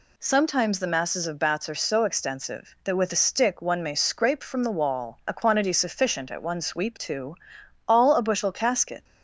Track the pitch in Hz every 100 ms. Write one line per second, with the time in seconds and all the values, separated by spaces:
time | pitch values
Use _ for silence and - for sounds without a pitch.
0 | _ _ - 269 311 277 220 185 180 165
1 | 170 185 170 151 156 151 - 151 - 220
2 | 214 - 139 135 - 113 - - - 185
3 | 180 165 220 226 226 - 175 175 160 147
4 | - - 233 294 - 254 240 180 147 127
5 | 120 - - 170 226 214 196 170 175 -
6 | 262 - 131 - 143 175 - - 214 226
7 | - 139 131 170 - - - - - 226
8 | 254 277 220 202 202 - 233 254 - -
9 | _ _